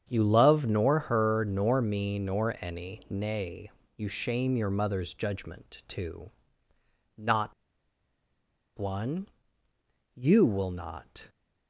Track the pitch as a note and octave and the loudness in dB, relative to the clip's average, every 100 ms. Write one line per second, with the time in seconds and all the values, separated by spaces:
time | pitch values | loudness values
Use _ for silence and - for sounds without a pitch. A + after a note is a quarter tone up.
0 | _ A#2+ G#2 A2 C#3 D#3 B2+ G#2 A#2 D3+ | _ 2 4 8 8 6 2 2 4 2
1 | - A#2 A2 A2 G#2+ G2 G#2 C3 A2+ G2+ | 0 0 2 0 0 0 2 2 0 -2
2 | G2+ G2+ F#2+ G2 A2 - F2+ F2 F2+ G#2 | -2 -2 -2 0 -2 -4 -8 -8 -10 -12
3 | - G2 G#2+ G#2+ F2+ F2+ F#2+ _ _ - | -8 -6 -4 -4 -6 -8 -16 _ _ -8
4 | G#2 - - A#2+ C3 B2+ G2+ G2 G#2 G2 | -6 -4 -2 0 0 0 0 0 0 -2
5 | F2 - G#2 G2 - - - - - - | -4 -4 -4 -4 -8 -14 -18 -20 -12 -8
6 | E2+ E2+ E2 _ _ _ _ _ _ _ | -8 -10 -16 _ _ _ _ _ _ _
7 | _ - G#2+ A2 G#2 _ _ _ _ _ | _ -8 0 0 0 _ _ _ _ _
8 | _ _ _ _ _ _ _ - G2 F#2+ | _ _ _ _ _ _ _ -6 -4 -2
9 | A2+ E3+ G3+ _ _ _ _ _ _ _ | -4 -6 -8 _ _ _ _ _ _ _
10 | _ - C3 A3 D3 G2 F#2+ F2+ E2+ E2 | _ -2 4 6 6 4 -2 -4 -8 -12
11 | - - - _ _ _ | -14 -18 -18 _ _ _